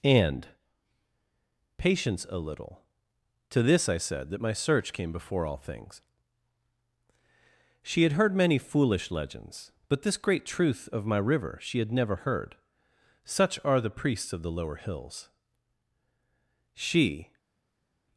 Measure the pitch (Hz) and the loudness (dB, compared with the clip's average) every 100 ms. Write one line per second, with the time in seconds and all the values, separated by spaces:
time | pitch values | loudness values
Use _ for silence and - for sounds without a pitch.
0 | 139 127 82 67 - _ _ _ _ _ | 8 6 6 0 -10 _ _ _ _ _
1 | _ _ _ _ _ _ _ - 180 190 | _ _ _ _ _ _ _ -2 0 0
2 | 127 90 - 92 78 73 - - _ _ | -2 -4 -6 -6 -6 -10 -14 -18 _ _
3 | _ _ _ _ _ 127 120 170 - 85 | _ _ _ _ _ 2 4 4 4 -2
4 | - 71 69 95 113 107 - 143 - - | -2 -6 -6 -4 -4 -2 2 0 0 -6
5 | 85 82 - 117 78 69 - 60 50 - | -6 -6 -6 -4 -2 -6 -10 -12 -14 -20
6 | _ _ _ _ _ _ _ _ _ _ | _ _ _ _ _ _ _ _ _ _
7 | _ _ _ _ _ _ _ _ - 170 | _ _ _ _ _ _ _ _ -4 4
8 | 165 147 214 190 180 139 - 147 135 95 | 4 4 2 4 4 4 2 4 4 2
9 | - 82 71 - - - - _ _ 143 | 0 -4 -6 -10 -16 -18 -18 _ _ -2
10 | 214 190 - 180 - - 170 120 - 113 | 0 -2 0 0 -2 0 0 0 -6 -6
11 | 104 104 101 151 80 - - 123 107 123 | 0 0 2 0 -2 -10 -6 -4 -2 0
12 | 110 95 139 98 50 - _ _ _ _ | 0 -2 -2 -4 -6 -16 _ _ _ _
13 | _ _ - - 190 - 143 131 110 - | _ _ -8 0 0 0 2 2 0 -2
14 | 147 107 - 87 82 85 80 76 - 78 | -2 -2 -6 -6 -6 -4 -6 -6 -8 -8
15 | 64 - - _ _ _ _ _ _ _ | -10 -16 -18 _ _ _ _ _ _ _
16 | _ _ _ _ _ _ _ - - 170 | _ _ _ _ _ _ _ -10 0 4
17 | 117 73 92 _ _ _ _ _ _ _ | 2 0 -12 _ _ _ _ _ _ _
18 | _ | _